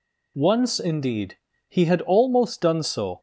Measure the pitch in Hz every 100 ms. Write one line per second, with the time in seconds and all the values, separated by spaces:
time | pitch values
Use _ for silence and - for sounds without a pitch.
0 | _ _ _ 135 160 233 247 - 175 156
1 | 131 110 98 - _ _ _ - 170 175
2 | - 196 262 247 233 - 170 165 151 -
3 | 98 90